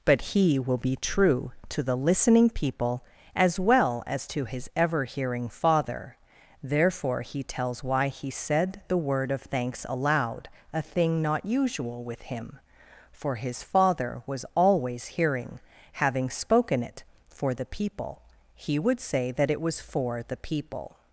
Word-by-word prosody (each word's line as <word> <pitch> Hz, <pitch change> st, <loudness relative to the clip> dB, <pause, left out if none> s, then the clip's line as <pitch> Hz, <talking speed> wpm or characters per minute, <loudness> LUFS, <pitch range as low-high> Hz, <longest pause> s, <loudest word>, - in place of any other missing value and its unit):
But -, -, +6 dB
he 185 Hz, -9 st, +3 dB
will 130 Hz, -1 st, 0 dB
be 130 Hz, +2 st, -1 dB
true 140 Hz, -5 st, +2 dB, 0.2 s
to -, -, -2 dB
the 125 Hz, 0 st, 0 dB
listening 205 Hz, -, +6 dB
people 125 Hz, -, -3 dB, 0.3 s
as 185 Hz, 0 st, +4 dB
well 190 Hz, -, +4 dB
as 140 Hz, 0 st, -4 dB
to 145 Hz, -3 st, -3 dB
his 125 Hz, +2 st, -8 dB
ever 165 Hz, -4 st, +2 dB
hearing 125 Hz, -1 st, -4 dB
Father; 150 Hz, +1 st, 0 dB, 0.5 s
therefore 145 Hz, -1 st, +1 dB
he 135 Hz, +3 st, -7 dB
tells 125 Hz, 0 st, -5 dB
why 130 Hz, +1 st, +2 dB
he 135 Hz, 0 st, -7 dB
said 175 Hz, +8 st, -1 dB
the 180 Hz, -, +1 dB
word 135 Hz, -4 st, -1 dB
of 135 Hz, -2 st, -2 dB
thanks 125 Hz, -3 st, -4 dB
aloud 130 Hz, -1 st, 0 dB, 0.2 s
a 160 Hz, -, -1 dB
thing 165 Hz, 0 st, +1 dB
not 155 Hz, +1 st, 0 dB
usual 195 Hz, -, -1 dB
with 120 Hz, -1 st, -9 dB
him, 115 Hz, -3 st, -9 dB, 0.5 s
for 140 Hz, -2 st, -4 dB
his 120 Hz, -2 st, -6 dB
Father 185 Hz, -11 st, +2 dB
was 135 Hz, -2 st, -6 dB
always 160 Hz, -10 st, +3 dB
hearing. 150 Hz, -8 st, -1 dB, 0.3 s
Having 130 Hz, -2 st, +1 dB
spoken 225 Hz, -, +2 dB
it 120 Hz, -, -10 dB, 0.3 s
for 135 Hz, -2 st, -2 dB
the 130 Hz, +1 st, -6 dB
people, 205 Hz, +5 st, -7 dB, 0.3 s
he 150 Hz, -1 st, -2 dB
would 250 Hz, +8 st, +1 dB
say 130 Hz, -, -1 dB
that 145 Hz, +3 st, +1 dB
it 150 Hz, -, -1 dB
was 165 Hz, -1 st, -2 dB
for 120 Hz, -5 st, -3 dB
the 130 Hz, -, -6 dB
people. 150 Hz, -3 st, -7 dB
140 Hz, 155 wpm, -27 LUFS, 125-165 Hz, 0.5 s, But